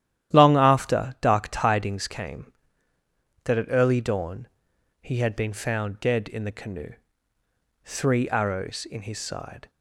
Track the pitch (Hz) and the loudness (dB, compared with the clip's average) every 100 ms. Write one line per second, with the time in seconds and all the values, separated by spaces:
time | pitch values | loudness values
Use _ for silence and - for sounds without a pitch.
0 | _ _ _ 151 147 143 135 135 - 113 | _ _ _ 8 8 8 6 4 2 -2
1 | 117 - 127 107 - - 117 107 101 98 | -2 0 2 2 0 -2 0 2 -2 -6
2 | - - 85 - - _ _ _ _ _ | -8 -10 -10 -12 -16 _ _ _ _ _
3 | _ _ _ _ - 113 - 127 127 123 | _ _ _ _ -2 -2 0 2 4 2
4 | 117 98 85 95 123 _ _ _ _ _ | 0 -2 -4 -10 -18 _ _ _ _ _
5 | - 123 120 107 110 101 - 113 104 98 | -8 -2 -2 -2 -6 -4 -4 -4 -4 -2
6 | 123 117 104 110 104 - 110 90 - - | 0 0 -2 -8 -8 -8 -12 -10 -12 -16
7 | _ _ _ _ _ _ _ _ - - | _ _ _ _ _ _ _ _ -14 -2
8 | 139 123 131 117 104 95 - - - 127 | 0 2 0 0 0 -2 -6 -10 -12 -12
9 | 104 107 - 50 - - - _ | -10 -10 -10 -10 -12 -18 -20 _